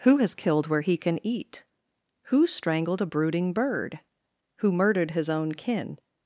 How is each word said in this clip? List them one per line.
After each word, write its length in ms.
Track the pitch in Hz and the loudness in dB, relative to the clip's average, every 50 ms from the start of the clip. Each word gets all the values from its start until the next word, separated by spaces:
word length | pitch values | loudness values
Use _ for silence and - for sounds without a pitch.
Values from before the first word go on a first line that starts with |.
"Who 160 | - 254 277 | 8 6 6
has 160 | 285 240 180 - | 6 4 0 -2
killed 340 | - - 180 151 151 151 | -2 0 2 2 2 2
where 140 | 156 156 151 | 0 -2 0
he 160 | 147 185 175 | 2 0 -2
can 220 | 160 - 175 170 - - | 0 0 -2 -2 -2 -2
eat? 380 | 220 247 202 - _ - - _ _ _ _ _ _ _ _ _ _ _ _ | -4 -6 -6 -8 _ -16 -18 _ _ _ _ _ _ _ _ _ _ _ _
who 240 | _ - 254 277 330 | _ 0 2 2 2
strangled 540 | 339 - - - 170 160 160 165 170 180 190 | 2 0 -4 -2 -2 -2 0 0 -2 -2 -2
a 60 | 208 | -4
brooding 480 | 160 - 151 156 160 156 170 180 180 170 | -2 0 0 0 0 0 0 0 0 0
bird? 460 | 214 254 285 214 139 90 120 - - _ _ _ _ _ _ _ _ _ _ _ | 0 -2 -2 -2 -4 -6 -6 -10 -14 _ _ _ _ _ _ _ _ _ _ _
who 140 | _ - 202 | _ 0 0
murdered 400 | 180 175 190 208 208 185 170 160 | 2 2 2 2 2 2 0 0
his 180 | 160 165 151 156 | -2 -4 -2 0
own 240 | 156 156 156 156 156 | -2 -2 -2 -4 -6
kin?" 460 | - - 247 233 190 113 - 143 - _ _ _ _ _ | -6 -6 -4 -4 -4 -6 -8 -12 -14 _ _ _ _ _